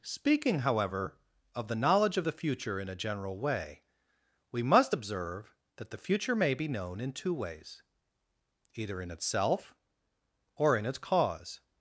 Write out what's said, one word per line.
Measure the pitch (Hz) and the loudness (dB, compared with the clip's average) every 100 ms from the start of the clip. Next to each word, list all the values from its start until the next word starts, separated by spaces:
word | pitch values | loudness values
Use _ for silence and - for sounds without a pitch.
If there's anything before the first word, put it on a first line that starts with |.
Speaking, | - - 285 294 285 160 | -10 -2 2 4 4 2
however, | 131 110 98 95 90 - _ _ _ | 2 2 2 0 -4 -6 _ _ _
of | 117 110 | -8 -4
the | |
knowledge | 110 139 196 214 180 | 0 4 4 4 0
of | |
the | 160 | -2
future | - 156 127 117 98 | -2 -2 -2 -4 -4
in | 98 | -4
a | |
general | 92 110 104 98 95 | -6 -4 -4 -6 -4
way, | 143 117 76 78 _ _ _ _ _ _ _ | -2 -2 -4 -14 _ _ _ _ _ _ _
we | 120 | -4
must | 120 202 262 | 6 6 6
observe | 127 101 98 85 90 104 _ _ - | -2 -2 -4 -4 -6 -12 _ _ -16
that | 117 | -12
the | 104 | -10
future | - 202 - | -2 0 0
may | 226 160 | 2 2
be | 127 156 | 2 -2
known | 113 90 92 | -2 -4 -4
in | 131 | -6
two | 135 185 | -4 -4
ways: | 160 92 78 - - _ _ _ _ _ _ _ _ _ | -2 -4 -8 -16 -20 _ _ _ _ _ _ _ _ _
either | - 104 95 | -8 -6 -6
in | 87 | -8
itself, | 82 - 104 101 190 - _ _ _ _ _ _ _ _ | -6 -2 2 2 0 -4 _ _ _ _ _ _ _ _
or | - 151 117 | 2 2 4
in | |
its | 110 135 | 0 -6
cause. | - 196 117 80 - - _ _ | 0 2 2 -2 -12 -18 _ _